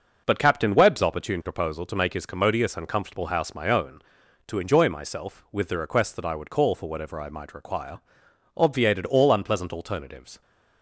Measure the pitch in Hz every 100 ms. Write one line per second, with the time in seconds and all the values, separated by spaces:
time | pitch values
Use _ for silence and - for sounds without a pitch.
0 | _ _ - 110 143 - 110 101 196 -
1 | 90 87 - 90 90 90 85 78 90 101
2 | 90 92 - 92 104 113 113 - 82 107
3 | 95 - 87 87 76 - 82 117 69 78
4 | _ _ _ _ - 104 92 147 151 76
5 | 73 95 190 - _ 101 95 87 78 120
6 | 104 - 85 78 78 - 139 90 80 78
7 | 78 78 73 76 73 73 - 92 69 80
8 | _ _ _ _ _ - 160 127 110 92
9 | 90 131 139 107 - 101 90 85 - 95
10 | 69 65 64 - _ _ _ _